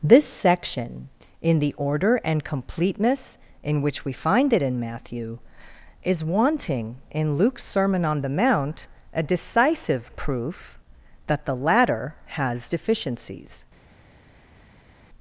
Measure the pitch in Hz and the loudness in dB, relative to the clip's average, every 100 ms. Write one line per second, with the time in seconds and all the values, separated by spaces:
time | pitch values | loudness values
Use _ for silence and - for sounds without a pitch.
0 | 151 262 294 - 185 180 - - 120 127 | 8 8 6 0 2 2 -2 -6 -8 -10
1 | 131 - - - 165 165 147 - 143 147 | -14 -20 -20 -2 2 4 2 0 -2 2
2 | 190 240 - 156 - 143 - - 180 - | 2 2 0 -2 -2 -6 -6 -2 -2 2
3 | 226 269 - - - - 147 151 143 - | 0 0 -6 -18 -20 -10 -2 0 0 -2
4 | 139 127 156 208 285 220 135 123 117 113 | -6 -2 2 2 4 2 2 -2 -4 -8
5 | - 120 113 117 - - - - - - | -10 -8 -8 -10 -14 -20 -20 -20 -20 -8
6 | - 175 156 190 254 311 - 127 110 127 | -4 -2 0 2 2 0 -2 -2 -4 -10
7 | - 156 156 143 226 - - 196 196 190 | -8 -2 0 2 2 0 -4 0 2 2
8 | 160 151 135 147 254 180 139 156 - - | 0 0 -2 0 2 2 0 -6 -16 -20
9 | - - 147 180 - 233 269 320 - 131 | -8 -4 0 -2 0 2 4 2 0 -2
10 | 113 - - 127 123 - - - - - | -2 -4 -2 -2 -4 -8 -16 -20 -20 -20
11 | - - - 147 - 127 143 208 233 113 | -20 -18 -2 -2 -2 -2 2 4 4 0
12 | 131 - - - 131 120 - 165 - 220 | -4 -10 -12 -4 -2 -2 -4 -4 0 -2
13 | 143 117 - - - - - - - - | -2 -6 -8 -12 -14 -20 -20 -20 -20 -20
14 | - - - - - - - - - - | -20 -20 -20 -20 -20 -20 -20 -20 -20 -20
15 | - - | -20 -20